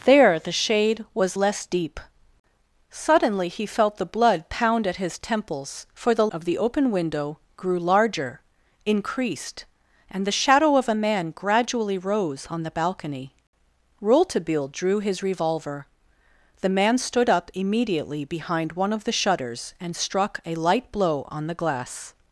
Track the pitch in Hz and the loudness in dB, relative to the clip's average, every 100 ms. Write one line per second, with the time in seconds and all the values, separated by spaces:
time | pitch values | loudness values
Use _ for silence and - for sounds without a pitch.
0 | - 285 233 160 - 170 - 214 214 220 | 8 8 8 6 -2 -4 0 2 2 -2
1 | 214 - 185 190 202 202 - 180 165 - | -6 -2 -2 0 -2 -2 -4 -2 -2 -8
2 | - _ _ _ _ _ _ _ _ - | -18 _ _ _ _ _ _ _ _ -8
3 | - 320 302 202 175 - 208 - 214 208 | 2 4 4 0 -2 -4 -6 2 0 0
4 | 180 214 233 180 - - 226 226 196 175 | -6 2 4 4 -2 -2 0 2 -2 -4
5 | 185 - - 220 - 147 135 - - - | -6 -6 -4 -4 -4 -8 -8 -14 -16 -4
6 | - 226 214 170 175 165 233 294 262 196 | 0 2 2 0 -2 0 0 2 2 2
7 | 165 151 147 156 _ - 185 180 175 196 | -2 -2 -6 -8 _ -8 -2 0 4 4
8 | 226 196 131 - _ _ _ _ - 208 | 4 0 -8 -10 _ _ _ _ 0 0
9 | 196 - 254 139 - - - _ _ _ | 0 -4 -4 -4 -10 -14 -20 _ _ _
10 | _ 190 196 - - 277 311 277 247 214 | _ -4 -2 0 4 6 6 4 2 0
11 | 214 208 160 - 196 220 240 240 208 190 | 0 0 -4 -6 0 2 2 -2 -2 -4
12 | 185 214 170 139 - 170 160 165 170 190 | -2 0 -2 -4 -8 -8 -6 -2 -2 -2
13 | 156 139 131 _ _ _ _ _ _ _ | -8 -10 -12 _ _ _ _ _ _ _
14 | 208 277 370 214 160 156 139 - 185 208 | 2 4 4 0 -2 -2 -2 -4 -2 0
15 | 202 180 190 175 160 165 151 143 - _ | -2 -4 -4 -2 -2 -2 -6 -10 -12 _
16 | _ _ _ _ _ _ 190 190 208 247 | _ _ _ _ _ _ 0 2 2 2
17 | - 240 247 180 - 185 190 220 233 160 | 0 0 4 2 0 -6 -2 0 0 -2
18 | - 151 139 170 - 170 160 165 196 214 | -2 -8 -6 -8 -4 -2 -2 -2 -2 -2
19 | 240 - 208 175 123 117 - - 175 165 | -4 -2 0 0 -2 -8 -12 -12 -10 -8
20 | - 196 202 - 170 165 165 226 - 208 | -4 -2 -2 -4 -8 -2 2 0 -2 -2
21 | 180 143 - 151 151 170 165 131 - - | 0 0 -4 -8 -8 -4 -2 -2 -6 -12
22 | - _ _ | -16 _ _